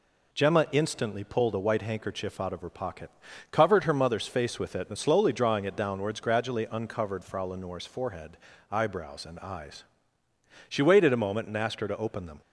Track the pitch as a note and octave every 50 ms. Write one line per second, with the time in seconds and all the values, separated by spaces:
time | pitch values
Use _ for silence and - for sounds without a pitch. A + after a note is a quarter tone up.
0 | _ _ _ _ _ _ _ - C#3+ D3+ E3 D#3+ D3 - - C#3 D#3+ D#3 - -
1 | C3 G#2+ G2 G2+ G2+ - - B2 A#2+ A#2 G2+ G2 F#2+ G#2+ A2 G#2+ G#2 A2+ A2 A2
2 | - G#2 F#2 - - G2 - - G2 F#2 F#2+ E2+ F2+ E2 _ - F#2+ F2+ - -
3 | E2 - _ _ - - - - - _ - - D#3 E3+ G#3+ F#3+ C#3+ D#3+ D3+ C3+
4 | C3 B2+ A2+ F#2+ - - - B2+ A#2+ A#2 - - F#2+ - - F2+ F2+ - G#2+ -
5 | - C#3+ D#3 G3 A3 E3+ A#2 G#2 B2 A2+ A2 G#2 G2+ G2 F#2 F#2+ G#2+ G2+ G2 F#2+
6 | G2 G#2+ G#2+ - - A#2+ A2+ A#2+ A#2 B2+ B2 A2+ A2+ - - A2+ A#2 A2 - -
7 | A2 G2 G2 F#2 E2+ - - F#2+ F#2+ F#2 F#2 F#2 F#2 F2+ F2 E2+ - - - B2+
8 | B2+ A#2+ G2 E2 D2+ D#2 E2 _ - - - - _ _ G2 A2 A2+ G#2+ F#2 F2+
9 | D#2 C#2+ C#2+ D2 - D#2 E2+ E2 G2 F#2+ F#2+ E2 D2 C#2+ - - - _ _ _
10 | _ _ _ _ _ _ _ _ _ _ - - - _ - - C#3 D#3+ F#3+ G#3
11 | F3+ C#3+ B2 A#2+ G#2+ G2 G2+ A2+ G#2 G2 G#2+ G#2+ A2 A2 - - A2 G2 G2+ F2+
12 | G#2+ A2+ - G2+ F2+ E2 D2+ C#2+ _ _